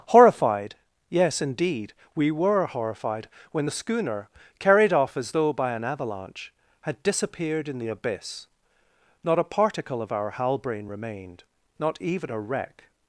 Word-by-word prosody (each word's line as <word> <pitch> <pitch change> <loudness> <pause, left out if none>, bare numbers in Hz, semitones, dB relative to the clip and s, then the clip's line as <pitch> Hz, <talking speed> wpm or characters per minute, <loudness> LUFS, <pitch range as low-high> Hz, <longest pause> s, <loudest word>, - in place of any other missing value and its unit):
Horrified! 115 - +8 0.3
yes, 175 -4 +3
indeed, 140 - -2 0.2
we 150 -1 +2
were 185 +4 +3
horrified 110 -4 -5 0.2
when 150 -2 -1
the 150 - -2
schooner, 155 - -3 0.3
carried 200 0 +7
off 140 0 +3
as 125 -6 -5
though 155 -1 +2
by 130 -4 -1
an 115 0 -5
avalanche, 105 -8 -7 0.3
had - - -7
disappeared 165 -6 -1
in 140 -3 -6
the 115 -2 -6
abyss! 110 -4 -6 0.8
Not 165 0 +3
a 170 - +4
particle 160 - 0
of 110 - -8
our 105 0 -3
Halbrane 125 -4 -3
remained, 100 -4 -11 0.3
not 155 +1 -2
even 170 -5 -4
a 110 - -5
wreck! 105 - -6
140 Hz, 145 wpm, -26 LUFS, 110-170 Hz, 0.8 s, Horrified